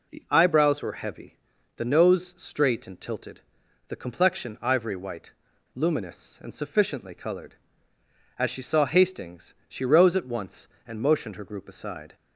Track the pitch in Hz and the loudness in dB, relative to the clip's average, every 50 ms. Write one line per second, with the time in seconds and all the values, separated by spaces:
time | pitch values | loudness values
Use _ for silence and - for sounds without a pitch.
0 | _ _ - - _ _ 139 156 175 180 151 151 147 147 143 - - 110 101 - | _ _ -18 -18 _ _ 4 4 6 6 6 4 4 4 2 0 -4 -8 -8 -6
1 | - 107 87 - - - _ _ _ _ _ _ _ _ _ - 117 120 139 156 | -8 -8 -8 -8 -16 -18 _ _ _ _ _ _ _ _ _ -6 -2 2 4 6
2 | 175 180 185 175 180 - - - - - - - 147 135 120 - - - 92 - | 6 6 6 4 0 -10 -16 -16 -16 -12 -2 0 2 2 0 -2 -6 -14 -14 -12
3 | - - 113 101 - 101 98 - _ _ _ _ _ _ _ _ _ _ - - | -8 -8 -8 -8 -8 -14 -16 -16 _ _ _ _ _ _ _ _ _ _ -10 -6
4 | - 123 - - 180 185 180 - - 120 107 - - 123 131 123 107 113 98 90 | -6 -8 0 2 2 2 2 -2 -10 -10 -10 -4 0 0 0 0 0 -4 -6 -6
5 | 92 95 87 82 - - _ _ _ _ _ _ _ _ _ 123 147 175 165 120 | -6 -8 -10 -10 -12 -20 _ _ _ _ _ _ _ _ _ -2 -2 0 0 -2
6 | 98 85 - - - - - - - 120 - - 147 - _ 214 202 - - 120 | -4 -6 -12 -16 -18 -20 -18 -14 -14 -14 -8 -8 -10 -2 _ 0 0 0 -2 -10
7 | 101 95 87 - - 110 101 92 80 73 - _ _ _ _ _ _ _ _ _ | -10 -14 -16 -10 -8 -8 -6 -6 -10 -14 -20 _ _ _ _ _ _ _ _ _
8 | _ _ _ _ _ _ _ - 127 123 - - 127 - - 156 147 131 - 180 | _ _ _ _ _ _ _ -4 -4 -4 -4 -8 -6 0 2 2 2 4 4 4
9 | 190 185 - - 92 85 87 85 - - _ _ _ _ - - 131 127 143 165 | 4 4 0 -10 -12 -12 -14 -16 -20 -20 _ _ _ _ -6 -4 2 6 6 8
10 | 185 180 160 185 - 127 120 110 98 92 - - - _ _ _ _ - 117 107 | 8 6 4 0 -4 -2 -4 -4 -4 -6 -12 -18 -20 _ _ _ _ -10 -8 0
11 | 117 143 156 147 - 120 98 107 101 92 104 98 - - 95 - - 104 92 78 | 2 2 2 2 0 -10 -10 -10 -10 -8 -8 -10 -10 -12 -16 -10 -10 -8 -8 -8
12 | 76 80 - _ _ _ _ | -12 -16 -20 _ _ _ _